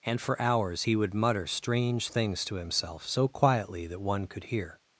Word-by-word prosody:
And 115 +1 -1
for - - -2
hours 110 -8 +2
he 115 - +3
would 105 -2 0
mutter 105 -4 +2
strange 120 -1 0
things 105 -6 0
to 105 - -5
himself 85 -2 -2
so 130 +1 +2
quietly 110 - +2
that 90 +3 -10
one 100 -1 -2
could - - -12
hear. - - -5
110 Hz, 190 wpm, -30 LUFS, 95-120 Hz, -, he